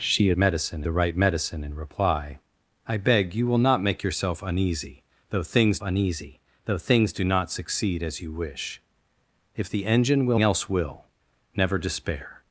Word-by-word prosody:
She 100 -3 +4
medicine 85 -4 +1
the 85 - -2
right 85 0 +1
medicine 85 -4 +1
in 75 0 -9
reply, 75 -1 -2 0.5
"I 115 - -1
beg 100 -4 +3
you 120 +2 0
will 120 0 +2
not 130 -4 +4
make 100 -2 0
yourself - - -2
uneasy 90 -4 -3 0.2
though - - -2
things 110 -4 +3
uneasy 95 -4 -3 0.2
though - - -2
things 115 -4 +3
do 95 - -3
not 95 -2 +1
succeed 90 0 -2
as 80 -2 -5
you 85 -3 -9
wish. 80 -2 -7 0.7
If - - -4
the 100 -1 -3
engine 125 +4 +4
will 120 -2 +3
else 105 -2 +3
will; 85 -7 -3 0.5
never - - +1
despair." - - -5
95 Hz, 165 wpm, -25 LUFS, 85-110 Hz, 0.7 s, She